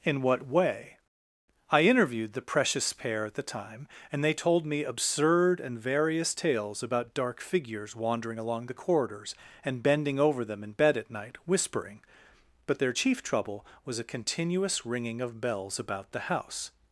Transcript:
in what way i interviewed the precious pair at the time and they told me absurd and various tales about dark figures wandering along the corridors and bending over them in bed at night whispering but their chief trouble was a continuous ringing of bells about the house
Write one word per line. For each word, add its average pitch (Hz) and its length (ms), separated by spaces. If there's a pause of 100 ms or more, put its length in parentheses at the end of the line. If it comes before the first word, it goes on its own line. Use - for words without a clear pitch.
in 139 200
what 127 240
way 127 500 (720)
i 151 120
interviewed 139 520
the 127 80
precious - 500
pair 110 320
at 107 120
the 139 80
time 113 440 (220)
and 143 140
they 156 80
told 170 320
me 151 180
absurd 170 800
and 123 180
various 156 560
tales 107 480
about 120 320
dark 123 280
figures 110 520
wandering 113 440
along 117 300
the 127 120
corridors 113 560 (260)
and 127 200
bending 143 360
over 139 280
them 104 180
in 107 80
bed 147 240
at 107 140
night 110 260 (100)
whispering 104 560 (640)
but 143 120
their 127 160
chief 254 320
trouble 104 420 (180)
was 120 140
a 120 60
continuous 170 840
ringing 117 340
of 120 200
bells 104 400
about 98 320
the - 180
house - 400 (220)